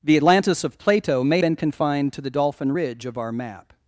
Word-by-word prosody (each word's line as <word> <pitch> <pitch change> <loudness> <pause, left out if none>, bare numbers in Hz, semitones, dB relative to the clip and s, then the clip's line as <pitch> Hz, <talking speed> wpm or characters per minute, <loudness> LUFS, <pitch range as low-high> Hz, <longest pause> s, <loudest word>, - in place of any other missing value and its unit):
The 155 - +5
Atlantis 180 +3 +4
of - - -6
Plato 205 -11 +1
may 160 +6 +3
been 170 -2 +2
confined 145 -2 -2
to - - -11
the 135 -2 -7
"Dolphin 145 0 -1
Ridge" 125 -6 -4
of 125 -1 -10
our 115 -1 -6
map. 115 -4 -10
145 Hz, 215 wpm, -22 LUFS, 125-165 Hz, -, The